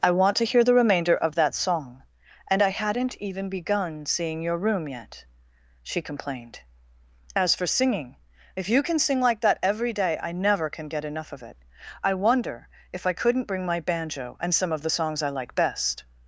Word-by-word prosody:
"I - - +7
want 190 +3 +4
to 235 - +4
hear 240 +1 +5
the 245 +1 +5
remainder 195 -9 +5
of 160 -1 -1
that 155 -3 +3
song, 145 -9 -2 0.5
and 195 +1 +4
I 195 - +4
hadn't 215 +6 -2
even 195 -1 -6
begun 180 -5 -3
seeing 160 -1 -1
your 170 +1 -1
room 190 -5 -1
yet," 120 - -12 0.6
she 175 - -3
complained. 140 -6 -9 0.8
"As 180 -2 +5
for 180 - -3
singing, 195 - +1 0.4
if 190 -1 -5
you 245 +6 +4
can 330 +2 -1
sing 275 -4 +2
like 235 -3 +2
that 220 - +3
every 220 +5 0
day, 185 -6 0
I - - -5
never 180 -3 +1
can 155 -2 -9
get 150 0 -5
enough 155 +1 -7
of 140 -3 -12
it. 115 - -15 0.5
I 195 0 +2
wonder 230 +6 0 0.2
if 180 0 -9
I 185 - +2
couldn't 240 +6 +1
bring 185 -2 -3
my 170 0 0
banjo 160 -7 -4
and 175 0 +2
some 185 -1 +1
of 155 -2 -2
the 160 - -3
songs 160 -1 0
I 145 - 0
like 135 -3 -6
best. - - 0
180 Hz, 200 wpm, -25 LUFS, 155-205 Hz, 0.8 s, I